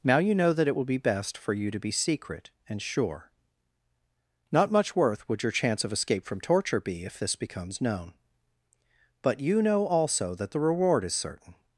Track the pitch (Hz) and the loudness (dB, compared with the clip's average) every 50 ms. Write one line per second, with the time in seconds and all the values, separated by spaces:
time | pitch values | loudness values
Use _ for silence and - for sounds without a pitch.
0 | - 135 127 151 180 214 214 190 175 170 160 160 160 143 127 143 127 131 131 131 | 6 6 4 6 4 2 2 4 4 4 4 4 2 2 2 0 0 -2 -2 0
1 | - 123 101 98 101 - - - - - 104 104 104 104 101 104 - 107 110 - | 2 0 0 0 -4 -8 -10 -8 -4 -4 -2 -2 -2 -4 -4 -4 -6 -4 -4 -2
2 | - - 160 - - - - - _ - _ _ _ - 110 101 - - - - | 0 -2 -2 -2 -4 -12 -12 -12 _ -20 _ _ _ -8 -8 -8 -6 -4 -2 0
3 | 120 90 73 73 - _ _ _ _ _ _ _ _ _ _ _ _ _ _ _ | 0 0 -2 -8 -14 _ _ _ _ _ _ _ _ _ _ _ _ _ _ _
4 | _ _ _ _ _ _ _ _ _ _ - 151 196 196 214 208 202 - - 185 | _ _ _ _ _ _ _ _ _ _ 4 4 4 6 4 2 2 2 2 2
5 | 156 117 104 - - - 113 104 - 117 - - - 120 110 - - 101 104 - | 2 2 2 -2 -4 -4 -4 -2 -2 -2 0 0 0 0 0 -2 -4 -4 -4 -6
6 | - - 113 95 - - - 95 - - 170 190 190 - - 104 - 104 90 85 | 0 0 -2 -2 -2 -6 -10 -8 0 2 2 2 2 0 -4 -2 -2 -4 -8 -6
7 | 90 95 - - 107 95 - _ 113 - - 101 87 90 98 - 131 117 107 92 | -8 -12 -8 -6 -6 -6 -4 _ -8 -8 -8 -10 -10 -10 -6 -4 -2 -2 -2 -4
8 | 85 87 - _ _ _ _ _ _ _ _ _ _ _ _ _ _ _ _ _ | -8 -14 -18 _ _ _ _ _ _ _ _ _ _ _ _ _ _ _ _ _
9 | _ _ _ _ - 135 113 131 139 156 202 220 214 214 208 202 208 165 175 165 | _ _ _ _ 0 0 0 2 0 2 2 4 4 4 2 2 2 2 2 2
10 | 160 147 - - 98 90 90 87 101 - - 151 151 160 170 175 185 185 165 117 | 2 2 0 -2 -2 -4 -2 -4 -6 -4 -2 0 0 2 2 2 4 4 4 2
11 | 95 85 - - - 73 - - _ - 85 _ _ _ _ | 2 -2 -4 -6 -6 -8 -12 -14 _ -20 -20 _ _ _ _